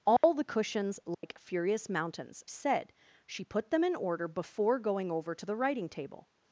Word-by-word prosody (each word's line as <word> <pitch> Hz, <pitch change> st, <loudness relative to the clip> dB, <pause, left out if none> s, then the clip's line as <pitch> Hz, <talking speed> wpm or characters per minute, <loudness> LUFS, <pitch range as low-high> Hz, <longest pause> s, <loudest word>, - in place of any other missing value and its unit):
All 250 Hz, +10 st, +8 dB
the 300 Hz, -, 0 dB
cushions 210 Hz, -4 st, -1 dB
"like 170 Hz, +1 st, -8 dB
furious 195 Hz, +5 st, -1 dB
mountains" 165 Hz, -4 st, -4 dB
said; -, -, 0 dB, 0.3 s
she 190 Hz, -, -8 dB
put 215 Hz, +3 st, -3 dB
them 325 Hz, +1 st, +5 dB
in 360 Hz, -1 st, +2 dB
order 170 Hz, -, -1 dB
before 210 Hz, +9 st, +1 dB
going 195 Hz, -4 st, 0 dB
over 165 Hz, 0 st, -2 dB
to 210 Hz, -, -12 dB
the 205 Hz, -, -1 dB
writing 255 Hz, -, 0 dB
table. 145 Hz, -3 st, -11 dB
200 Hz, 175 wpm, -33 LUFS, 170-230 Hz, 0.3 s, All